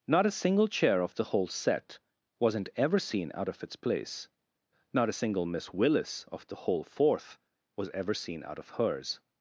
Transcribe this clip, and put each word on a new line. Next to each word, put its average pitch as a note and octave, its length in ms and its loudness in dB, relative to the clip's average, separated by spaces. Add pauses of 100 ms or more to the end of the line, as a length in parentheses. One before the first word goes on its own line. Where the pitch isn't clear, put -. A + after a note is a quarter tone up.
Not E3+ 180 6
a G#3 60 4
single G3 360 4
chair A2 340 4
of F2+ 140 -2
the - 100 0
whole F#2+ 220 0
set - 520 -2 (400)
wasn't G#2+ 380 0
ever D#3+ 220 2
seen F2+ 360 -2
out F#2 140 -4
of - 140 -8
its - 140 -12
place - 520 -4 (640)
not A#2+ 160 2
a G#2 40 -2
single G2 360 -2
Miss E2+ 260 -6
Willis A2+ 580 0
of - 160 -12
the G2 80 -10
whole E2+ 300 -4
fourth - 540 0 (360)
was G2 180 -6
ever F#2+ 220 -2
seen D#2+ 300 -8
out C#2+ 140 -10
of - 120 -16
hers. E2+ 500 -2 (200)